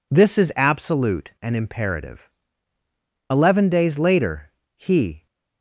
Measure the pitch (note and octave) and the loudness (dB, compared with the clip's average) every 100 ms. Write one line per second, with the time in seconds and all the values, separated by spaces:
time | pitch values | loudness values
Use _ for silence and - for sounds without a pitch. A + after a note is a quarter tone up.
0 | _ C#3+ G#3 - F3 - C#3 D3+ - D3+ | _ 4 4 4 0 0 0 0 -2 -2
1 | A#2+ F2 - _ A#2 A#2 A2 - G#2 E2 | 0 -2 -8 _ -6 -6 -6 -6 -6 -6
2 | C2+ A#1 _ _ _ _ _ _ _ _ | -10 -18 _ _ _ _ _ _ _ _
3 | _ _ _ C3+ E3 G3 G3 F3 E3+ C#3+ | _ _ _ 2 4 4 2 2 0 0
4 | E3+ F#3 G2+ D2+ - _ _ _ - F3+ | 0 0 -2 -6 -14 _ _ _ -2 0
5 | G2 D#2+ _ _ _ _ | 0 -8 _ _ _ _